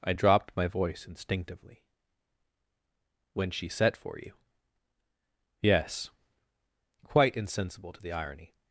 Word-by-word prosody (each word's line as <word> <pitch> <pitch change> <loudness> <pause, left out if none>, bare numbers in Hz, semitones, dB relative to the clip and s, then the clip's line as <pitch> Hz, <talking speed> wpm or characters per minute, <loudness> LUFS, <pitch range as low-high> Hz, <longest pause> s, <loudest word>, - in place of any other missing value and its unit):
I 95 - +1
dropped 100 +2 +4
my 90 -1 +1
voice 90 -1 -3
instinctively. 95 -2 -8 1.5
"When 95 -1 -2
she 90 - -5
set - - +2
for - - -12
you?" - - -15 1.3
"Yes 90 -8 +2 1.0
quite 140 -4 +5
insensible 100 -4 -6
to - - -21
the 85 - -9
irony. 80 -1 -8
90 Hz, 110 wpm, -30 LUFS, 85-100 Hz, 1.5 s, quite